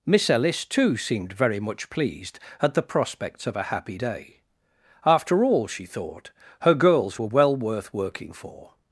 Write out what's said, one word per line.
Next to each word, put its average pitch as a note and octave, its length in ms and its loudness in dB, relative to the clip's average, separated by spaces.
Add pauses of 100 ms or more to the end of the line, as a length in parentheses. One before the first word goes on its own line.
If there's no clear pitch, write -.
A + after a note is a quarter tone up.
Miss G3 240 4
Ellis, C#3+ 360 2
too, A3+ 320 2
seemed F#2+ 360 -4
very G#2 260 0
much G#2 300 -8
pleased F#2+ 500 -4 (200)
at D3 140 2
the E3 80 2
prospects - 640 -4
of G#2+ 100 -4
a G2+ 80 -2
happy G2 360 -6
day A2+ 440 -8 (640)
"after E3 400 4
all," E3 220 2
she F#2 200 -10
thought, - 440 -10 (300)
"her E3 140 6
girls C3 460 2
were A2+ 80 -2
well C#3 320 4
worth A2 380 -4
working G2 400 -6
for." - 400 -18 (180)